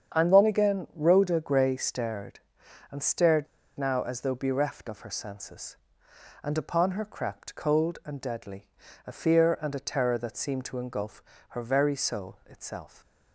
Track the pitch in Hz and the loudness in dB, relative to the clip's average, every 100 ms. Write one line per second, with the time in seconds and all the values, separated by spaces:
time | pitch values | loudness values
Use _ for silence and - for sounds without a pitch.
0 | _ 160 170 190 214 208 208 196 - 165 | _ 0 6 6 6 2 2 0 -6 0
1 | 156 190 180 170 156 135 135 131 - - | 6 6 6 0 2 2 4 0 -4 -4
2 | 117 107 104 - _ _ - - - 139 | -4 -4 -8 -16 _ _ -20 -20 -12 -8
3 | - - 170 156 143 _ _ - 139 127 | -6 4 4 4 0 _ _ -4 0 0
4 | - 123 139 127 135 131 143 - - 107 | -2 -4 -2 -2 0 0 -2 -4 -12 -12
5 | 104 - 107 101 - - - - _ _ | -10 -10 -10 -12 -14 -14 -16 -16 _ _
6 | _ - - - 143 151 147 170 185 185 | _ -20 -20 -10 -4 -4 0 0 0 -2
7 | 208 - 110 - - - 151 156 160 165 | -8 -6 -6 -6 -16 -6 2 2 2 -4
8 | - 143 127 117 - 98 _ _ - - | -10 -8 -6 -6 -8 -12 _ _ -20 -16
9 | - - 160 165 165 165 151 139 - 143 | -16 -4 2 4 4 2 -4 -6 -4 0
10 | 123 120 117 - - 131 123 127 123 110 | 0 0 -4 -8 -6 -6 -6 -8 -6 -6
11 | 107 - _ - _ 123 117 135 147 139 | -6 -10 _ -20 _ -10 0 2 2 0
12 | - 110 95 - - - - 95 80 - | -4 -4 -8 -14 -20 -18 -12 -12 -12 -20
13 | _ _ _ | _ _ _